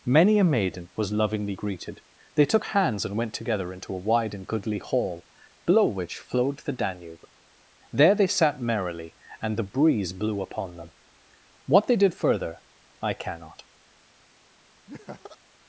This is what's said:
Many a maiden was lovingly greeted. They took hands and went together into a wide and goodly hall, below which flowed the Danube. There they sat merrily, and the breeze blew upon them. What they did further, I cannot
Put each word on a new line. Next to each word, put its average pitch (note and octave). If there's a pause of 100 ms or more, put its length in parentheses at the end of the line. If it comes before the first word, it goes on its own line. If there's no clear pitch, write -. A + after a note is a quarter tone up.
Many F3+
a G3+
maiden G2
was G#2
lovingly G#2
greeted. G2+ (340)
They D3
took G#3
hands C#3+
and G2+
went A2+
together G2
into F#2
a F#2
wide A2
and F#2+
goodly G#2+
hall, F#2+ (400)
below G3+
which F#2+
flowed C3+
the -
Danube. F2+ (680)
There D#3
they G3
sat C3+
merrily, F2+ (260)
and A2
the G#2+
breeze A2
blew G2+
upon F#2
them. E2 (720)
What F3+
they A#3+
did F#3+
further, F2+ (400)
I G#2
cannot E2 (2000)